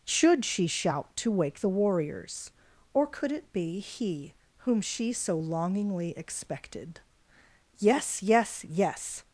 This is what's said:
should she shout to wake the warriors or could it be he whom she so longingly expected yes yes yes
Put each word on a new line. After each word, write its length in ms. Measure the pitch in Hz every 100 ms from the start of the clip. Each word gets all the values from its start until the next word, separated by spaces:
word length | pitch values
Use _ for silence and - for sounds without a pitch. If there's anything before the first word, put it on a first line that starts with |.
should 380 | - - 320 330
she 220 | - - 170
shout 480 | - 180 143 - -
to 140 | 233
wake 300 | 202 147 -
the 80 | 202
warriors 800 | 190 208 180 151 92 - - - _ - _ _
or 140 | 269 294
could 240 | - 277
it 220 | 302 -
be 260 | 196 165 185
he 540 | - - 220 151 139 _ _ _
whom 220 | - 226
she 320 | - - 226
so 240 | 240 - 165
longingly 760 | 160 165 170 196 208 180 170 160
expected 840 | 160 - - 156 - - 135 - _ _ _ - _ _ _ -
yes 420 | 202 285 - -
yes 440 | 196 226 214 - -
yes 560 | 160 180 - - - -